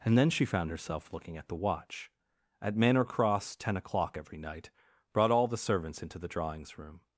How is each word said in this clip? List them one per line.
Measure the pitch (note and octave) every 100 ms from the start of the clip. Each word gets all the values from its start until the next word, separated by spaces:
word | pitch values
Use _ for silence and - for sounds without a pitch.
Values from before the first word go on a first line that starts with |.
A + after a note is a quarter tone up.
And | A#2+ A#2
then | D#3
she | -
found | C3+ F#2+ E2
herself | D#2+ - D#2 -
looking | D#2+ - D#2+
at | -
the |
watch. | E2 G2 D#2+ - - - _ _ _ _ _
At | G#2
Manor | G#2 A#2+ B2+
Cross | B2 - A2 G2+ -
ten | - - F#2+
o'clock | - G2 E2+
every | - D2 D#2+
night | D#2 D#2+ - _ _ _ _
brought | G#2+ A2
all | A#2 A#2+
the | A#2
servants | - G2 D#2+ D#2
into | E2+ -
the | E2+
drawings | - D#2+ D#2 D2+ -
room. | D#2 E2 _